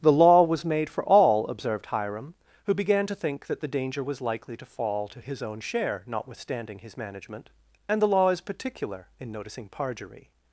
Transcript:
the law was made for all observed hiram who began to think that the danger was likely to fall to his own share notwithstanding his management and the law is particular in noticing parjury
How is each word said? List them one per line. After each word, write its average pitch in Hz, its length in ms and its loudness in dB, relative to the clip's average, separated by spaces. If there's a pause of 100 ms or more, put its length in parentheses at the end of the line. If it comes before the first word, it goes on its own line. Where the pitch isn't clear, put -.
the 151 80 8
law 170 300 8
was 165 240 2
made 156 240 0
for - 140 -6
all 143 420 6
observed 110 400 -4
hiram 110 480 -6 (320)
who 202 80 0
began 202 320 2
to 202 80 -8
think 147 360 -6
that 151 140 -6
the 151 60 -6
danger 131 380 -4
was 135 160 -6
likely 117 360 -4
to 120 80 -16
fall 104 440 -4
to 123 120 -16
his 131 220 -8
own 107 160 -6
share 113 480 -4
notwithstanding 113 720 -8
his 104 180 -16
management 104 540 -10 (380)
and 214 120 0
the 214 60 4
law 190 220 4
is 185 120 0
particular 104 680 -8 (100)
in 120 140 -10
noticing 107 360 -10
parjury 101 600 -10 (240)